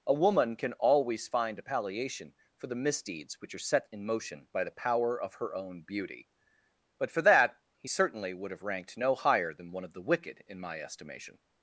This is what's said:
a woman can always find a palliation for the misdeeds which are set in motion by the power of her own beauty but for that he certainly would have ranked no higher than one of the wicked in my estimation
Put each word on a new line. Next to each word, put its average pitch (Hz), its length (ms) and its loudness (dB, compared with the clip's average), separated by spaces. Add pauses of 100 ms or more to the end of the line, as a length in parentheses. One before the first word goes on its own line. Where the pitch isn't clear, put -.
a 139 80 4
woman 147 400 4
can 123 180 -4
always 120 540 4
find 113 320 -2
a - 40 -16
palliation 107 720 -4 (240)
for - 80 -8
the 123 100 -6
misdeeds 120 640 -4
which - 140 -14
are 92 60 -8
set - 320 0
in 104 120 -10
motion 107 480 -6
by 95 120 -2
the 85 100 -4
power 120 480 0
of 95 140 -6
her - 180 -6
own 90 300 -8
beauty 90 440 -8 (720)
but - 140 -4
for 165 100 -2
that 156 380 6 (180)
he - 100 -14
certainly 110 480 -2
would 95 180 -8
have 90 120 -10
ranked 95 340 -6
no 127 180 2
higher 104 380 2
than 87 180 -14
one 92 120 -6
of 87 100 -12
the 90 80 -12
wicked 160 460 -4
in 95 120 -14
my 85 200 -8
estimation - 600 -14 (240)